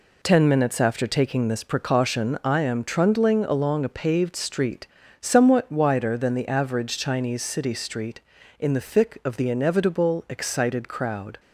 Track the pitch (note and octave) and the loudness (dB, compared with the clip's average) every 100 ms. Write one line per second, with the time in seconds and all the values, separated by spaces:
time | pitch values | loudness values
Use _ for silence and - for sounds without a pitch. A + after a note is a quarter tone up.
0 | _ _ - F3 D3+ C3+ B2 - A#2 - | _ _ 4 6 6 4 2 2 0 0
1 | A#2 D3+ C3+ B2+ A2+ A2 - C#3 - B2+ | -2 0 0 0 -2 -4 -4 -6 2 2
2 | B2+ C3 A2+ D3 C3+ D3 C#3+ A#2+ A#2 - | 2 -2 -2 -2 -2 0 0 -2 -4 0
3 | F#3 A3 A3 G#3+ G#3 C#3+ C#3+ D3+ C3 - | 2 4 2 2 0 -2 0 -2 -4 -4
4 | D#3+ E3 F3 - - - B2+ - - _ | -2 0 -2 -6 -8 -2 -4 -4 -18 _
5 | - _ - B3 B3+ B3+ - D3+ D3 C3 | -20 _ 2 6 6 4 0 0 2 2
6 | A2+ A#2+ B2 B2 A#2+ C3+ C3+ B2+ A#2+ - | 0 0 0 -2 0 -2 0 -4 -4 -6
7 | - C3 B2 A#2+ - - C3+ A2+ - A#2 | -4 -2 -2 -4 -6 -4 -4 -6 -8 -8
8 | A2 - _ _ - _ D3 C3+ - G#3 | -8 -10 _ _ -20 _ -2 -2 0 2
9 | A3+ - C3+ A#2 B2+ A#2+ D3 F3+ F#3+ E3+ | 2 -2 -8 -2 -2 0 0 2 0 0
10 | E3+ E3 - C3+ - - B2 B2 A2+ - | 0 0 -6 -10 -6 -2 -2 -2 -8 -6
11 | B2 G#2 G2+ A2 _ | -6 -6 -10 -16 _